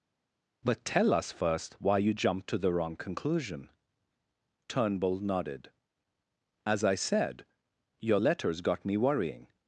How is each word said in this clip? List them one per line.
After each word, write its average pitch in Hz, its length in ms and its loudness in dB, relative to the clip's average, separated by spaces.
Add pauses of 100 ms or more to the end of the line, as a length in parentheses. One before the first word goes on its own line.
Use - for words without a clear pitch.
(640)
"But 120 220 -2
tell 202 260 4
us 85 180 0
first 82 480 -2
why 98 200 2
you 104 160 2
jumped 95 380 0
to 110 80 -2
the 90 140 2
wrong 82 240 0
conclusion." 101 760 -6 (960)
Turnbull 95 520 0
nodded. 87 520 -4 (960)
"As 107 160 2
I 98 100 4
said, 95 520 -2 (520)
your 107 220 4
letters 101 420 0
got 90 260 -2
me 101 120 0
worrying. 104 500 0 (200)